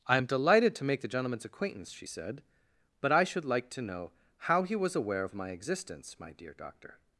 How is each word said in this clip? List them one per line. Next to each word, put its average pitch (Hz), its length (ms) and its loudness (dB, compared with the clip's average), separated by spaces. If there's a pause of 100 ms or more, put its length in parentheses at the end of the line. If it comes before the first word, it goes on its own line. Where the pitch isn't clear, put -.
"I 127 100 6
am 131 120 2
delighted 180 500 6
to 139 80 -4
make 139 160 2
the 113 80 -8
gentleman's 127 340 -2
acquaintance," 104 480 -6
she - 160 -14
said, 95 380 -8 (560)
"but 143 140 4
I 175 100 6
should 175 220 -4
like 127 260 0
to 131 100 -8
know 90 300 -6 (280)
how 180 240 2
he 196 120 -2
was 185 180 0
aware 101 300 0
of 95 100 -6
my 95 180 -6
existence, 90 680 -8
my 78 140 -14
dear 80 180 -16
doctor." - 480 -16 (200)